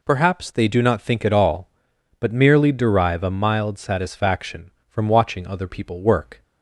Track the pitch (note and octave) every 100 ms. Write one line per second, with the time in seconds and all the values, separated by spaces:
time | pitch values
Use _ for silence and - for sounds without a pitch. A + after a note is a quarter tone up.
0 | - C3+ E3+ F3+ - - A2 A#2+ B2 A2+
1 | - A#2 G#2+ G#2 F2+ E2 - _ _ _
2 | _ _ A2+ A#2+ C#3 D3 D3 B2+ A#2+ G2
3 | F2 E2+ F#2 F#2+ G#2 G#2+ G#2+ G2+ - F#2
4 | F#2 - G2 F#2 - F2 F2 _ _ -
5 | G#2+ A2 A2+ G2 F2 F#2+ F#2 - - F2+
6 | G2+ F2+ - - _ _